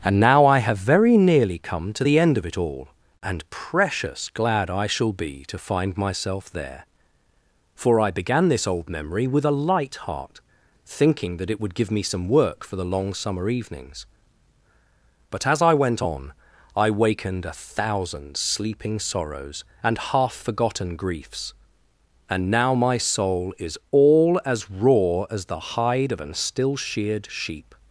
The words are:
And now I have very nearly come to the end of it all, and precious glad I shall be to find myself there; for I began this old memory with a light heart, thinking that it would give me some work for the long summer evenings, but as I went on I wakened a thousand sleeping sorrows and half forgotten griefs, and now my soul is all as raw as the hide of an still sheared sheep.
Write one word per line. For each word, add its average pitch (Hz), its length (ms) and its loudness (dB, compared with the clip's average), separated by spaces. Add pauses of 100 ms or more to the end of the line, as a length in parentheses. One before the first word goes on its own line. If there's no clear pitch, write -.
And 98 160 4
now 135 280 8
I 139 120 6
have 110 200 0
very 190 360 4
nearly 147 440 6
come 90 340 -6
to 127 120 -4
the 143 180 4
end 156 180 4
of 87 80 -4
it 82 100 -6
all, 71 380 -6 (260)
and 92 300 -8
precious - 800 -4
glad 110 400 0
I 101 160 -2
shall 113 260 0
be 69 360 -8
to - 100 -10
find 92 380 -2
myself 98 540 -4
there; 67 360 -12 (880)
for 117 240 4
I 104 140 2
began 127 340 0
this 135 180 2
old 87 240 -4
memory 85 380 -4
with 139 180 0
a 147 60 2
light 147 460 -2
heart, - 440 -10 (460)
thinking 104 520 0
that 90 120 -4
it 107 80 -4
would 101 160 -4
give 107 160 -2
me 104 140 0
some 92 240 -4
work 120 340 2
for - 140 -10
the 92 80 -4
long 95 280 -2
summer 95 360 -4
evenings, 82 580 -8 (1200)
but - 140 -6
as 147 160 2
I 165 140 6
went 127 300 2
on 76 300 -6 (440)
I 107 140 4
wakened 101 560 0
a 80 100 -10
thousand 87 800 -4
sleeping 107 640 -6
sorrows 73 680 -8 (180)
and 113 140 2
half 127 380 0
forgotten 104 640 -4
griefs, 85 580 -8 (760)
and 92 220 -2
now 123 240 2
my 123 240 2
soul 95 600 -2
is 82 200 -8 (120)
all 156 540 6
as 117 240 -4
raw 95 640 4
as 101 160 -6
the - 280 -8
hide 123 380 0
of 92 80 -6
an 73 140 -10
still 135 420 -2
sheared 107 540 -4
sheep. - 440 -12 (160)